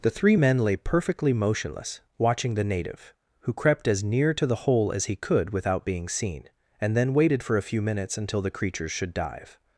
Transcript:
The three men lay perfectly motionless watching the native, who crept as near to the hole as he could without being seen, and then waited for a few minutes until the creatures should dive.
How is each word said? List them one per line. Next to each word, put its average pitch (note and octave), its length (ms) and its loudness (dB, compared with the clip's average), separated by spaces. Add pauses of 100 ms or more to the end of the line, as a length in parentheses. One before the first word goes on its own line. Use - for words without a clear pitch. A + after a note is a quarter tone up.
The A2+ 80 2
three G#3 260 4
men C3+ 260 4
lay G#2 180 2
perfectly E3 560 0
motionless G#2+ 640 -2 (180)
watching A#2 380 0
the G#2 80 0
native, G2 500 -4 (260)
who - 140 -4
crept - 340 2
as G2+ 160 2
near B2+ 300 2
to D3+ 140 0
the A#2+ 160 -2
hole A2+ 300 2
as G2+ 120 -2
he G2+ 100 -4
could G2+ 360 0
without F#2+ 340 -2
being F2 220 -4
seen, E2+ 380 -6 (340)
and G#2+ 160 0
then B2 180 2
waited D3 300 4
for A2+ 140 0
a G2 120 -2
few A2 120 0
minutes G#2 360 -2
until G#2 240 -2
the F#2+ 100 -2
creatures E2 400 -6
should F2 220 -6
dive. - 460 -8 (180)